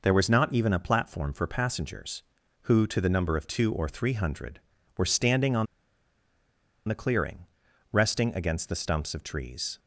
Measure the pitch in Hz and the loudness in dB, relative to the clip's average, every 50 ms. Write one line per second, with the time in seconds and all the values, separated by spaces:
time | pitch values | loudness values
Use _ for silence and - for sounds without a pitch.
0 | - 98 95 98 92 - 113 120 151 - 135 120 110 113 95 90 - - 117 113 | 4 4 4 4 4 4 4 4 4 2 2 2 2 2 2 0 2 0 0 0
1 | - - - 85 73 71 71 - 85 - - - 123 127 - - 78 - - - | 0 -4 -6 -4 -4 -4 -2 -4 -4 -4 -2 -4 -4 -4 -4 -6 -6 -8 -8 -14
2 | - - - - _ _ _ _ _ _ _ _ _ - 120 110 110 107 - 107 | -12 -12 -14 -14 _ _ _ _ _ _ _ _ _ 4 4 4 4 4 0 0
3 | 90 92 92 92 92 82 80 78 - - - - 117 107 - - 80 73 - - | 2 2 2 2 2 0 0 -2 -2 -4 -2 0 0 0 0 -2 -4 -6 -4 -4
4 | 117 123 131 107 95 78 71 - 64 58 - - _ _ _ _ _ _ _ - | -2 -2 -2 -2 -2 -4 -4 -6 -10 -14 -14 -16 _ _ _ _ _ _ _ -2
5 | 92 - - - 123 120 127 131 135 135 127 113 110 - _ _ _ _ _ _ | -2 0 0 2 2 4 4 4 2 2 2 0 0 -2 _ _ _ _ _ _
6 | _ _ _ _ _ _ _ _ _ _ _ _ _ _ _ _ _ 107 110 - | _ _ _ _ _ _ _ _ _ _ _ _ _ _ _ _ _ -6 -6 -2
7 | - 127 123 104 76 - - - 87 _ _ _ _ _ _ _ _ _ - 104 | -2 0 0 0 0 -2 -6 -14 -20 _ _ _ _ _ _ _ _ _ 2 4
8 | 110 - - - 117 120 - 95 85 85 80 82 - - 98 - - - 82 78 | 4 4 2 0 0 0 0 -2 -2 0 -2 -2 -4 -6 -6 -6 -2 -2 -2 -2
9 | 73 - - 78 - - - 73 65 62 64 - - - - _ _ | -2 -4 -8 -10 -10 -8 -8 -8 -8 -8 -10 -8 -10 -10 -10 _ _